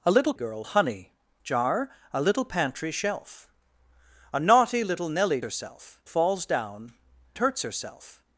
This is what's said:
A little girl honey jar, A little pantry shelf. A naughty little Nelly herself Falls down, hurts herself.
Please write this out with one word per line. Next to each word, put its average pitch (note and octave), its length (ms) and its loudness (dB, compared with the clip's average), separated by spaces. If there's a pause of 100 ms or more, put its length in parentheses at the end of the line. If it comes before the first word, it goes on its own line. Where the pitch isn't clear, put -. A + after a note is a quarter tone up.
A F3 60 4
little C4+ 240 4
girl A2 320 -8
honey A#2 480 0 (300)
jar, C#3+ 480 0 (220)
A C3+ 80 -2
little G3+ 240 2
pantry D#3+ 460 -2
shelf. - 580 -6 (840)
A C#3 80 -4
naughty A#3 460 4
little F3 240 -2
Nelly D#3+ 320 0
herself - 640 -12
Falls F3 400 0
down, A2+ 460 -4 (460)
hurts C4 240 -2
herself. - 600 -12 (160)